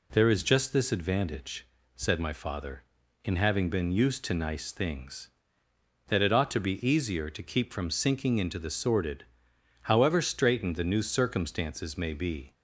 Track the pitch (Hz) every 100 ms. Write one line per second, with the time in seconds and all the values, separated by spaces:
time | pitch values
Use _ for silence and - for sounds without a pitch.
0 | _ 110 113 101 - 135 - 139 120 98
1 | 82 95 90 71 - - - _ _ -
2 | - 85 80 76 78 73 71 67 _ _
3 | _ _ - 90 104 101 90 92 87 92
4 | 135 127 - 85 78 78 - - 92 69
5 | 67 - - _ _ _ _ _ _ _
6 | - 104 98 117 143 113 95 98 123 156
7 | 120 85 76 - 87 127 120 - 87 -
8 | 139 131 131 113 90 87 78 - 127 110
9 | 78 69 - _ _ _ _ _ - 113
10 | 139 170 - - 123 123 95 82 85 107
11 | 107 - 123 - 85 - 80 - 82 76
12 | 82 76 90 76 69 _